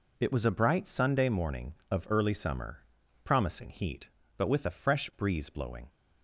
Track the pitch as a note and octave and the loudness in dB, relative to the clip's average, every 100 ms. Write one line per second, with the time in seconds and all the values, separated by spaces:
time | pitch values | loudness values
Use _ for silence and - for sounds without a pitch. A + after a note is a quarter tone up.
0 | _ _ - B2+ A2 F#2 A#2 F3+ - - | _ _ 0 2 2 4 2 2 -2 0
1 | C3 C3+ C3 G2 D#2+ C2 B1+ - _ F#2+ | 2 4 2 2 0 -2 -8 -12 _ -4
2 | - G#2+ G#2+ G#2 E2 B1+ A1 - _ _ | 2 2 2 0 -2 -4 -6 -12 _ _
3 | _ _ - C3+ F2+ - A#2 - F#2 C2+ | _ _ 0 2 2 -2 -10 -6 -6 -6
4 | - _ _ _ G2 D3 F#2+ - - D3 | -14 _ _ _ 0 0 -2 -4 -2 0
5 | - - G2+ E2+ D2 D#2 B1 A#1+ A#1+ _ | -4 -4 -2 -2 -4 -8 -8 -8 -16 _
6 | _ _ | _ _